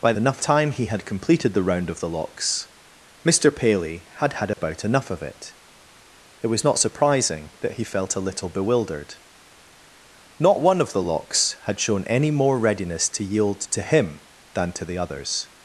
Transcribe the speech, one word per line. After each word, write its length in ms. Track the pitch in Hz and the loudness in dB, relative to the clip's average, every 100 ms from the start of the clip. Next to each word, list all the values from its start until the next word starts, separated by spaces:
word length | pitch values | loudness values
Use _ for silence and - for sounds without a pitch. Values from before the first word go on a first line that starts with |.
By 120 | 117 110 | 2 2
enough 280 | 127 131 | 0 0
time 320 | - 147 151 | 2 2 2
he 160 | 127 117 | -2 -2
had 180 | 107 - | -4 -4
completed 480 | 95 - 165 120 | -6 2 2 4
the 80 | 98 | 2
round 300 | 92 90 87 | 2 0 -2
of 80 | 82 | -4
the 100 | 85 | -4
locks, 600 | 82 - - - - - - - - - - | -4 -6 -6 -6 -6 -8 -20 -20 -20 -20 -2
Mister 280 | 165 160 151 | 2 4 4
Paley 560 | 143 120 101 80 85 - - | 4 2 2 0 -8 -14 -4
had 180 | 143 | -4
had 160 | - 98 | -2 -4
about 340 | 104 80 82 | -2 -4 -2
enough 280 | 107 135 - | 0 0 0
of 100 | 90 | -8
it. 320 | 71 - - - - - - - - - - - | -8 -12 -20 -20 -20 -20 -20 -20 -20 -20 -20 -8
It 60 | 113 | -2
was 160 | 110 | 2
not 160 | 151 - | 2 2
surprising 720 | 107 - 147 135 120 78 76 - | 0 2 4 4 0 -4 -10 -6
that 140 | - | -6
he 100 | - | -4
felt 320 | 110 98 95 98 | -4 -4 -2 -4
a 100 | 95 | -4
little 240 | 90 92 | -6 -6
bewildered 640 | 90 98 120 95 76 73 - - - - - - - - - - - - - | -2 2 2 0 -6 -10 -18 -20 -20 -20 -20 -20 -20 -20 -20 -20 -20 -20 2
not 220 | 170 202 | 4 6
one 180 | 170 185 | 4 4
of 140 | - | 0
the 80 | 98 | 0
locks 560 | 87 80 - - - - | 0 -2 -2 -2 -2 -4
had 160 | - 101 | -6 -4
shown 240 | - 101 | 0 -2
any 260 | - 120 151 | 0 0 2
more 300 | 147 135 131 | 2 2 4
readiness 480 | 110 104 90 82 - | 2 0 -4 -4 -4
to 160 | - | -4
yield 340 | 98 104 104 101 | -2 2 0 0
to 220 | - - | -6 -6
him 400 | 95 156 92 73 - - - | 2 2 2 -6 -20 -20 -8
than 180 | 95 87 | -4 -4
to 140 | - | -4
the 140 | 85 90 | -6 -4
others. 500 | 87 69 71 - - - | -4 -6 -6 -8 -8 -16